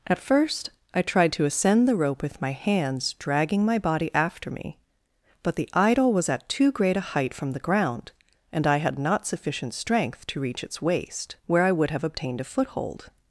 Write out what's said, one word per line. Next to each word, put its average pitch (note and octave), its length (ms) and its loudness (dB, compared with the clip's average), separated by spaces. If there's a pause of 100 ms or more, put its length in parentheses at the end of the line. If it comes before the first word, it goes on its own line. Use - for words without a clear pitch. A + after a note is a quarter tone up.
At F3+ 120 2
first - 520 2 (220)
I F3+ 80 0
tried F3 320 4
to D3+ 120 2
ascend G3+ 420 4
the B3+ 80 4
rope C#3+ 280 0
with - 180 -8
my C3+ 100 -4
hands, C#3 640 -2
dragging D#3 500 0
my A3 140 0
body D#3+ 360 0
after - 360 -2
me; - 280 -10 (680)
but E3+ 120 -2
the - 180 -4
idol A#3+ 380 4
was F#3 160 2
at - 220 -4
too C#4 220 4
great F#3 260 2
a G3 40 -2
height C3+ 320 -2
from C#3 180 -6
the C#3 80 -6
ground, E3 520 -2 (400)
and D3+ 140 -2
I D3 120 4
had D3 200 -2
not D#3+ 300 -2
sufficient - 460 -6
strength G3+ 540 -4
to - 120 -8
reach B2+ 240 -4
its - 180 -12
waist, - 540 -4 (100)
where E3+ 180 4
I F#3 80 4
would D#3 200 2
have D3+ 120 -4
obtained C3 380 -6
a - 20 -6
foothold. - 680 -4 (200)